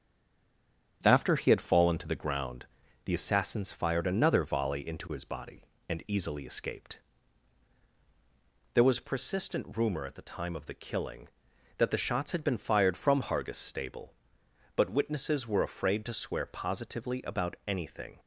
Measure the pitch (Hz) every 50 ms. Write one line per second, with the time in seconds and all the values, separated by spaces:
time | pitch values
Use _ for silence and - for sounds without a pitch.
0 | _ _ _ _ _ _ _ _ _ _ _ _ _ _ _ _ _ _ _ _
1 | - 104 120 135 - - 165 - - 135 113 - - - - 87 87 85 82 80
2 | - 78 80 - - 76 69 69 69 64 62 62 - _ _ _ _ _ _ _
3 | _ - 87 - - - 104 101 98 - - 110 95 - - - 87 82 85 85
4 | 85 92 92 104 139 160 143 92 78 - 76 69 69 69 71 71 - 80 82 85
5 | - - 76 67 - _ - 64 - - - - - _ _ _ _ - - 82
6 | - - 101 101 90 82 73 73 67 62 - - - 69 57 - _ - - -
7 | _ _ _ _ _ _ _ _ _ _ _ _ _ _ _ _ _ _ _ _
8 | _ _ _ _ _ _ _ _ _ _ _ _ _ _ _ 120 120 131 123 -
9 | - - 135 127 - - - 196 - - - 156 82 76 - 110 117 110 92 76
10 | 69 69 - - - - - - 87 87 85 78 71 - 69 _ - - - 98
11 | 80 65 57 58 58 - _ _ _ _ _ _ _ _ _ - 120 - - 107
12 | - - 123 131 151 - - 165 147 147 127 107 - - 110 104 98 95 87 -
13 | - 143 139 143 120 - 85 73 67 - - - - - - 69 67 65 - 60
14 | 50 - _ _ _ _ _ _ _ _ _ _ _ _ _ - - - 101 135
15 | - - 151 143 - - 151 139 117 113 104 98 82 - - - - 95 101 110
16 | 107 - 117 - - - 87 78 71 - - - - 87 98 104 117 - - 120
17 | - 127 127 127 - - 101 101 90 87 - _ _ - 98 92 80 - - -
18 | 64 55 - - _